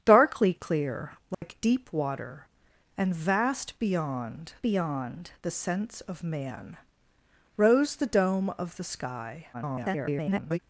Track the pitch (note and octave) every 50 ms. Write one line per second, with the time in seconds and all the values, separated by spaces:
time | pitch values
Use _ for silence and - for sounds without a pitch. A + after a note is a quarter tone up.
0 | _ - G#3+ A#3 C#4+ D4+ - - A#3 F#3 F3 _ - - E3+ D3+ C#3+ C3+ A#2 -
1 | D3 - - - _ _ F#3 _ - - - _ - A3+ B3 B3+ - - - D#3
2 | C#3+ C#3 C#3 B2+ A2 B2 B2 C#3+ - _ _ _ _ _ _ _ _ _ _ -
3 | F#3+ F#3+ F3+ E3 D#3 F#3 F#3+ G3+ A#3 C4 C#4 - - - - _ A#3 G3+ F#3 E3+
4 | D#3 C#3+ C3+ B2+ A#2+ A2 B2 D3 E3 - - - - A#3 G3+ F#3 E3+ D#3 C#3+ C3+
5 | B2+ A#2+ C#3 E3 F3 - - _ - F3 - - - F#3 F3 F#3+ G#3+ A#3+ - -
6 | - - F3+ - - E3 D#3+ D3 C3+ C3 A#2 - A2 - D#3+ - - _ _ _
7 | _ _ _ _ _ _ _ _ _ _ _ - G#3 A3 A#3+ C4+ D4 - - -
8 | C#4+ A3+ - G3+ F#3 F#3 F#3+ F#3+ F#3+ G3 - - F3+ E3+ - - F3+ - - -
9 | - B2+ B2+ A#2+ A#2 A2+ B2 D#3+ D#3+ - - A#2+ D3+ C#3+ C3 B2+ A#2+ G3 F#3 D3+
10 | - D3 C#3+ D3 D#3 D#3 F#3+ G3 B2+ D3 E3 F3 _